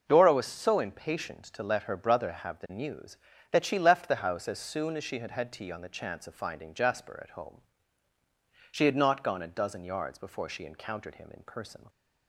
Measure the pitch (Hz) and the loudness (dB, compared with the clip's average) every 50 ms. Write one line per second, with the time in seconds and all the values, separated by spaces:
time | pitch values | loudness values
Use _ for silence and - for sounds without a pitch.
0 | _ - 156 160 190 175 147 131 117 - - - - 220 220 180 120 101 92 - | _ 8 10 10 10 10 8 6 0 -2 -10 -2 2 2 2 2 0 -4 -6 -8
1 | - 156 156 160 - - - - 90 - - - 107 101 107 101 - - 101 87 | -6 -4 -4 -4 -6 -10 -12 -16 -16 -16 -10 -8 -2 0 0 0 0 -4 -6 -2
2 | - 113 117 123 117 87 82 80 - 90 80 _ - - 90 104 139 151 101 - | 4 4 4 4 2 -4 -6 -8 -8 -10 -8 _ -12 -12 -8 -8 -8 -8 -8 -12
3 | - - - _ _ - - - - _ - 170 - - - 196 170 170 180 175 | -14 -18 -20 _ _ -20 -20 -20 -6 _ 2 2 2 2 -2 6 8 6 6 6
4 | - - 139 113 101 92 87 87 - - 101 - - - - 156 156 160 160 151 | 4 -2 -2 0 0 -2 -2 -2 -4 -6 -6 -6 -8 -6 -4 -4 -2 -2 -4 -4
5 | 143 - 139 117 117 110 - 127 120 120 - - 107 90 85 85 90 90 - - | -6 -6 -6 -6 -6 -6 -4 -6 -6 -6 -8 -12 -10 -8 -8 -10 -10 -12 -10 -8
6 | 120 98 85 78 - - - - 101 87 80 76 80 80 80 - 120 123 123 - | -6 -6 -6 -8 -10 -16 -10 -6 -6 -6 -6 -8 -12 -14 -4 0 0 0 0 -2
7 | - - - - - - - 92 80 - - - _ _ _ _ _ _ _ _ | -12 -16 -14 -14 -16 -14 -12 -14 -14 -14 -16 -20 _ _ _ _ _ _ _ _
8 | _ _ _ _ _ _ _ _ _ _ _ _ - - - - 156 147 127 139 | _ _ _ _ _ _ _ _ _ _ _ _ -20 -16 0 4 4 4 6 6
9 | 143 135 135 135 - - 95 90 85 85 85 - 104 101 - 95 87 90 95 95 | 4 4 4 2 0 -4 -2 -2 -6 -8 -4 -4 -4 -4 -4 -10 -8 -6 -6 -4
10 | 82 67 - - - 95 - - 87 76 - - 87 76 78 - - - 110 107 | -4 -6 -8 -12 -16 -12 -8 -8 -8 -8 -8 -10 -12 -14 -14 -12 -8 -8 -8 -8
11 | - 87 - - 80 - - - - - - 120 107 - - - - 107 _ _ | -8 -12 -14 -14 -18 -18 -18 -18 -20 -12 -12 -12 -12 -12 -16 -20 -20 -20 _ _
12 | _ _ _ _ _ | _ _ _ _ _